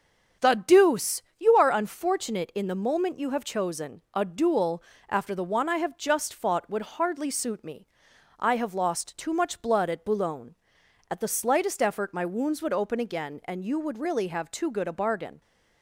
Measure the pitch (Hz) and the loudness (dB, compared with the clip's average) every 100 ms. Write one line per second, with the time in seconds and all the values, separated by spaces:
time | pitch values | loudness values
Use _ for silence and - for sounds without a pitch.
0 | _ _ _ _ 254 226 190 370 381 220 | _ _ _ _ 4 4 8 10 10 4
1 | - - _ _ 403 453 277 214 214 - | -2 -6 _ _ 6 8 6 4 -2 -4
2 | 349 370 - 208 165 202 196 185 214 320 | -2 0 -2 -4 -4 -4 -4 -2 0 0
3 | 359 - 277 277 - 220 185 156 147 113 | -2 -2 -4 -4 -4 -4 -4 -4 -10 -12
4 | _ 196 196 175 339 285 170 170 - - | _ -4 -4 0 2 4 0 -2 -10 -20
5 | - 196 190 185 180 220 311 339 330 - | -4 -4 -2 -6 -2 -2 0 -2 -2 -4
6 | 285 302 - - 208 175 - 208 - - | 0 0 -2 -4 -2 -2 -2 -6 -6 -2
7 | 349 285 294 - 247 208 160 139 - _ | -2 -2 -4 -4 -4 -6 -12 -16 -20 _
8 | _ _ _ - 220 240 233 185 180 170 | _ _ _ -4 -2 0 -2 -2 -2 -2
9 | - - 311 330 349 - 233 220 170 165 | -8 -10 -4 -2 -2 -4 0 2 2 -4
10 | - 214 180 147 117 _ _ _ _ _ | -2 -2 -2 -4 -14 _ _ _ _ _
11 | _ 175 214 - 226 294 381 - 214 202 | _ -6 -4 -2 2 2 0 0 -2 0
12 | 202 175 175 208 285 302 320 214 208 233 | -6 -4 -4 -2 -2 -2 -2 -2 -2 -4
13 | 226 165 147 147 - 180 190 302 311 220 | -4 -4 -6 -10 -10 -8 -4 -4 -4 -4
14 | 330 277 185 165 165 - 330 202 175 160 | -2 -2 -2 -6 -8 -6 -4 -4 -6 -2
15 | 214 214 147 73 _ _ _ _ | -2 -2 -8 -14 _ _ _ _